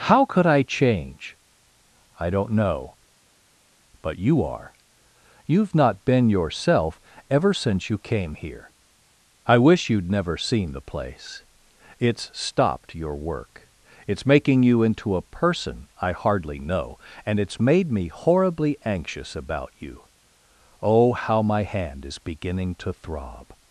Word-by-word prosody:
How 275 - +8
could 180 -9 +3
I 145 -4 +6
change?" 85 - -1 0.8
"I 85 +1 -3
don't 100 +3 -1
know, 100 -11 -1 1.1
but - - -6
you - - +3
are. - - -9 0.7
You've 190 +5 +2
not 120 - +3
been 130 -3 +4
yourself 85 -4 +1 0.3
ever 190 +9 +4
since 105 - -2
you 110 - -1
came 95 -7 -4
here. - - -14 0.7
I 120 0 +7
wish 165 +8 +6
you'd 100 -5 -1
never 90 -5 -1
seen 95 - -2
the 70 - -11
place. 65 - -12 0.6
It's 120 -1 -1
stopped 60 - -1
your 80 -3 -7
work, 75 +4 -10 0.4
it's 100 - -4
making 140 -2 +6
you 120 -2 +5
into 110 -3 0
a 90 - -5
person 170 0 -2
I 90 - 0
hardly 85 -6 -2
know, 70 - -5 0.3
and 105 -1 -1
it's 100 +1 -4
made 165 +10 +4
me 100 -8 -2
horribly 165 - +1
anxious 100 -9 -6
about - - -7
you... - - -16 0.8
Oh, 115 +3 +5
how 110 -2 0
my 105 0 +1
hand 85 -9 -7
is 70 - -10
beginning 90 +2 -6
to - - -5
throb!" - - -14
105 Hz, 140 wpm, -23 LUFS, 90-130 Hz, 1.1 s, How